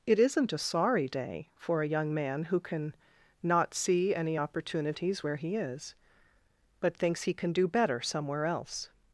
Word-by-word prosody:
It 220 Hz, -1 st, +5 dB
isn't 260 Hz, -, +5 dB
a -, -, 0 dB
sorry 155 Hz, -3 st, +2 dB
day 135 Hz, +4 st, -6 dB
for 165 Hz, -2 st, -1 dB
a 150 Hz, -, 0 dB
young 155 Hz, 0 st, 0 dB
man 145 Hz, 0 st, -2 dB
who 180 Hz, +1 st, +1 dB
can 160 Hz, -5 st, -5 dB, 0.5 s
not 170 Hz, -1 st, +3 dB
see 185 Hz, +1 st, +3 dB
any 160 Hz, -1 st, -1 dB
opportunities 155 Hz, +4 st, -2 dB
where 150 Hz, 0 st, -2 dB
he 165 Hz, +8 st, -3 dB
is, 155 Hz, -, -5 dB, 0.9 s
but 175 Hz, -2 st, +1 dB
thinks 170 Hz, -1 st, 0 dB
he 180 Hz, -, +1 dB
can 175 Hz, 0 st, -2 dB
do 185 Hz, +2 st, +4 dB
better 220 Hz, -, +2 dB
somewhere 150 Hz, 0 st, -2 dB
else. 170 Hz, +1 st, -3 dB
165 Hz, 170 wpm, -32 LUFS, 150-180 Hz, 0.9 s, It